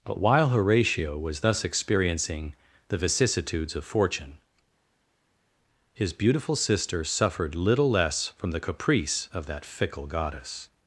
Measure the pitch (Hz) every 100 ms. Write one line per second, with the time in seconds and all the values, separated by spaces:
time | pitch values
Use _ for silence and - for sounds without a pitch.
0 | - 87 104 139 151 120 98 117 113 -
1 | 78 73 80 78 110 107 90 - - 101
2 | 90 82 - 78 76 - _ _ _ 98
3 | 110 - 123 - 85 85 80 78 - 113
4 | 95 - 71 73 _ _ _ _ _ _
5 | _ _ _ _ _ _ _ _ _ -
6 | 98 80 104 147 - 147 - 101 - 87
7 | 78 - 107 - 80 82 92 123 143 101
8 | 80 - - - 92 80 - 82 - 135
9 | 73 - - 90 76 73 - - 101 -
10 | 71 82 78 69 - - - _